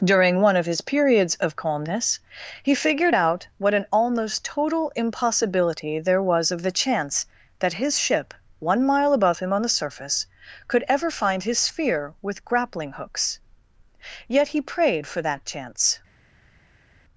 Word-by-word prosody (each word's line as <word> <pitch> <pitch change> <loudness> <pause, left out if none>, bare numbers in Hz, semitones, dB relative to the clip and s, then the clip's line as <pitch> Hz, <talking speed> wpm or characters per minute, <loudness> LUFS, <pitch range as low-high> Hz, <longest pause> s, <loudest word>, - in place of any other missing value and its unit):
During 185 -1 +5
one 205 -2 +6
of 175 -2 +2
his 170 -1 -2
periods 245 - +3
of 155 - -2
calmness, 160 +8 -2 0.4
he 280 - +3
figured 310 +5 +3
out 170 0 +2
what 205 +1 +1
an 200 -1 +1
almost 225 +1 0
total 310 +1 -2
impossibility 190 -10 0
there 185 +4 +2
was 170 -2 +2
of 170 -1 -6
the 185 - 0
chance 185 - 0 0.3
that 180 -2 0
his 275 +10 0
ship, - - +1 0.3
one 260 - +1
mile 280 +1 +3
above 185 - +3
him 185 +1 -4
on 200 +3 +1
the 235 - +2
surface, - - -2 0.4
could 245 -1 +1
ever 285 +5 +1
find 195 -9 -1
his 235 +4 -2
sphere 155 - 0
with 200 -2 -8
grappling 235 - -2
hooks. - - -3 0.9
Yet 285 +4 +2
he 300 0 -2
prayed 270 - 0
for 170 - -5
that 145 -3 -4
chance. - - 0
205 Hz, 155 wpm, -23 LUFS, 175-265 Hz, 0.9 s, one